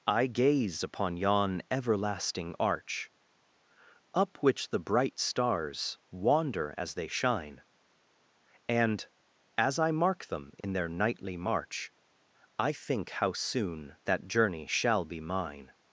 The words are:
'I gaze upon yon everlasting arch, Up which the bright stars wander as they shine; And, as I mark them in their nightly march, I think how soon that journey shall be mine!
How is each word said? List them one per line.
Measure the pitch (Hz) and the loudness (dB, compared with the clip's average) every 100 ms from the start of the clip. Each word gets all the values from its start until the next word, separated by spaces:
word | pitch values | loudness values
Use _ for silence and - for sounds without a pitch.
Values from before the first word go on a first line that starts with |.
| - | 2
'I | 107 131 | 2 2
gaze | 117 135 147 107 80 | 4 4 4 0 -2
upon | 90 - 95 87 | -6 -2 -2 2
yon | 98 101 98 90 - | 4 4 4 0 -2
everlasting | 131 120 104 104 98 - - 85 82 | -2 2 2 2 -2 -4 -4 -6 -2
arch, | 107 80 - - - _ _ _ _ _ _ _ - - _ | 0 0 -4 -10 -10 _ _ _ _ _ _ _ -20 -20 _
Up | 175 196 - | 0 0 4
which | 139 - - | 2 2 -2
the | 104 | -4
bright | 82 110 135 - | 2 2 2 -2
stars | - - 123 95 76 71 - - _ | -4 0 0 0 -2 -6 -8 -10 _
wander | 92 104 151 156 95 76 | -2 2 2 2 -4 -4
as | - 85 | -4 -6
they | - 80 | -6 -6
shine; | - 127 107 76 67 _ _ _ _ _ _ _ _ _ _ - | 0 0 0 -4 -16 _ _ _ _ _ _ _ _ _ _ 0
And, | 117 113 107 - _ _ _ _ - | 2 4 2 -6 _ _ _ _ 0
as | 117 143 | 0 2
I | 160 | 2
mark | 156 175 180 | 4 2 0
them | - 78 69 - | -6 -8 -8 -8
in | 98 | -2
their | 95 85 | -2 -2
nightly | 85 107 - 98 | 0 0 -2 -8
march, | 87 95 95 - - - _ _ _ _ _ _ - | -6 -2 -2 -4 -10 -10 _ _ _ _ _ _ -2
I | 123 | -2
think | 151 - 123 90 | -2 -2 -2 -2
how | - 98 | 0 0
soon | - - 131 98 80 73 - | 0 -4 -2 -2 -4 -10 -10
that | - 92 95 | -2 -2 2
journey | 117 107 82 76 | 2 2 2 -4
shall | - 120 107 | 0 2 2
be | 80 82 | 0 -6
mine! | 80 95 82 73 65 _ _ | -4 -4 -4 -8 -16 _ _